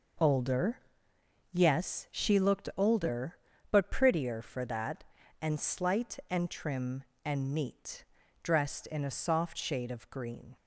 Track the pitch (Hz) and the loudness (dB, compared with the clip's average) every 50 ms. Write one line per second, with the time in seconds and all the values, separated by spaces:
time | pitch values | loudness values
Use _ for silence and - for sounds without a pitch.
0 | _ _ _ - 170 147 139 131 123 127 127 127 151 214 247 - _ _ _ _ | _ _ _ 2 4 4 4 2 2 0 0 0 0 -2 -2 -6 _ _ _ _
1 | _ _ _ _ _ _ _ _ _ _ - 170 180 160 135 156 - - - - | _ _ _ _ _ _ _ _ _ _ 2 4 4 6 4 2 -2 -4 -10 -10
2 | - _ - - - - 202 196 190 196 196 196 - - - - 196 220 233 208 | -12 _ -8 -4 2 4 4 4 4 4 2 0 -2 -8 -2 2 2 4 4 2
3 | - - 120 120 127 165 - _ _ _ _ _ _ - - 202 185 - - - | 2 -2 -2 -2 -4 -6 -8 _ _ _ _ _ _ 4 4 4 4 4 2 4
4 | 262 262 202 160 131 123 113 113 - - - 131 127 117 120 110 110 123 156 - | 6 6 4 4 -2 -2 -4 -6 -8 -8 -6 -6 -4 -2 -2 -2 -2 -4 -6 -8
5 | - - _ _ - - _ _ 156 156 151 151 - - - - 180 180 190 226 | -12 -20 _ _ -20 -20 _ _ -2 -2 -2 -2 -4 -6 -4 -2 0 0 0 0
6 | 240 - - - - _ 180 180 175 175 - - - 160 139 131 127 123 127 135 | -2 -4 -10 -14 -8 _ -2 -2 -2 -2 -6 -6 -4 -4 -2 -2 -2 -4 -4 -6
7 | 135 _ _ _ _ 151 143 139 135 135 143 160 143 120 - _ _ - - - | -10 _ _ _ _ -2 -2 -2 -2 0 0 -2 -2 -4 -6 _ _ -14 -14 -14
8 | - _ _ _ _ _ _ _ - - 165 151 143 143 - - - - 156 151 | -18 _ _ _ _ _ _ _ -2 2 2 2 2 0 -6 -12 -12 -8 -6 -4
9 | 143 139 - - - - 160 160 170 - - - - - 151 127 123 117 123 117 | -4 -4 -6 -6 -2 0 0 0 0 -2 -6 -8 -6 -4 -4 -4 -4 -6 -8 -10
10 | - _ - 135 123 117 117 - - 120 123 _ _ | -10 _ -8 -8 -6 -6 -8 -10 -14 -20 -20 _ _